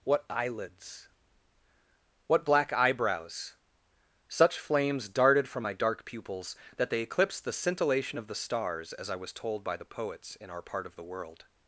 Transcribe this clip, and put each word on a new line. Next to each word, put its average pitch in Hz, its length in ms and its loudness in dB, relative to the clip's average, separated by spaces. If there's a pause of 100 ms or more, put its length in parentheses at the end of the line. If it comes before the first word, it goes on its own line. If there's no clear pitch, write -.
what 143 280 2
eyelids! 113 760 -6 (1160)
what 160 180 4
black 147 300 4
eyebrows! 113 840 0 (680)
such - 300 6
flames 143 500 0
darted 135 400 6
from 120 160 -6
my 107 120 -4
dark 113 320 -2
pupils 98 500 -8 (220)
that 127 120 0
they 117 120 0
eclipsed 185 420 0
the 123 80 -4
scintillation 143 640 0
of 107 120 -8
the 107 60 -8
stars 90 580 -4
as 98 160 -8
I 95 80 -2
was 92 160 -8
told 107 320 -4
by 90 100 -2
the 85 120 -12
poets 98 500 -8
in 98 140 -14
our 87 120 -8
part 95 240 -6
of 87 80 -14
the 85 80 -12
world. 85 440 -10 (200)